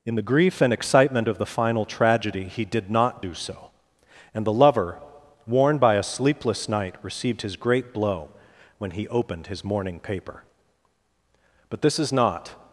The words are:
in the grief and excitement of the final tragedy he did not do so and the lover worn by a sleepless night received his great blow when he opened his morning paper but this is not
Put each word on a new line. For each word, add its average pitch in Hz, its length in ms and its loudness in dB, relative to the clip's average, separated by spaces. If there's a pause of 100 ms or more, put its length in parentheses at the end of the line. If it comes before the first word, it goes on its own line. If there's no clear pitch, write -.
in 113 120 -4
the 107 80 0
grief 151 380 2
and 127 120 4
excitement 127 540 4
of 110 100 -2
the 107 80 -2
final 113 400 -2
tragedy 107 600 0
he 107 200 -6
did 98 240 -4
not 117 320 0
do 90 140 -8
so - 380 -14 (640)
and 110 120 -4
the 107 80 2
lover 117 460 4 (460)
worn 135 320 2
by 120 180 6
a 101 80 2
sleepless 127 680 -2
night 104 340 -2
received 110 380 -6
his 95 160 -8
great 123 360 -2
blow 98 360 -4 (480)
when 98 140 -8
he 104 180 -8
opened 107 380 -4
his 95 180 -12
morning 98 340 -4
paper - 440 -10 (1300)
but - 120 -8
this 151 180 2
is 143 140 -2
not 113 420 0 (180)